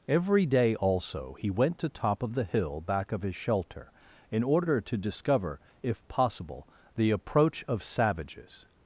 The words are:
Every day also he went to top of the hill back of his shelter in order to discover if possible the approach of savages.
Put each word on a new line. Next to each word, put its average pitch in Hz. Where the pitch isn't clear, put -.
Every 185
day 123
also 90
he 107
went 123
to 160
top -
of 113
the 123
hill 80
back 98
of 101
his 92
shelter -
in 110
order 151
to 113
discover 98
if -
possible 82
the 110
approach 151
of 117
savages. -